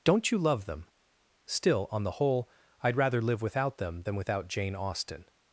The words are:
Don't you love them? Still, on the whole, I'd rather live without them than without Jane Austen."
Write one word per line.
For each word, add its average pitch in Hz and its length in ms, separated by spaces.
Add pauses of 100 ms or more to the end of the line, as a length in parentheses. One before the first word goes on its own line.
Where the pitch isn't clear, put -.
Don't 208 280
you 233 60
love 151 280
them? 80 240 (560)
Still, 120 460
on 107 120
the 95 80
whole, 131 380 (320)
I'd 123 160
rather 131 240
live 113 200
without 131 360
them 85 260
than 101 160
without 98 300
Jane 98 300
Austen." 95 480 (280)